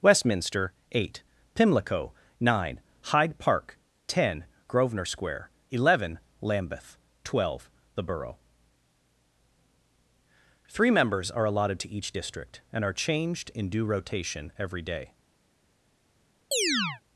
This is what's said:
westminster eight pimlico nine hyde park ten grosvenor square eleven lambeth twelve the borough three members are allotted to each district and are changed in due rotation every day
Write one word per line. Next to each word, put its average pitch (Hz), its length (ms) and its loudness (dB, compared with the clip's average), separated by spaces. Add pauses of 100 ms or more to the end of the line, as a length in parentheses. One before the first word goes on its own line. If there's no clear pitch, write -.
westminster 104 680 4 (200)
eight - 280 -2 (320)
pimlico 113 600 2 (260)
nine 104 400 2 (340)
hyde 156 240 4
park - 400 0 (300)
ten 92 380 0 (220)
grosvenor 120 380 0
square 80 460 -6 (220)
eleven 120 480 2 (200)
lambeth 101 560 -4 (300)
twelve 87 440 -2 (260)
the 98 80 -4
borough 76 340 -6 (2250)
three 233 200 4
members 104 400 2
are 113 140 0
allotted 101 360 0
to - 100 -10
each 104 240 -8
district - 500 -10 (100)
and 110 120 -2
are 98 100 0
changed 165 640 -4
in 101 140 -2
due 110 160 -2
rotation 92 760 -4
every 90 240 -6
day 80 300 -8 (2000)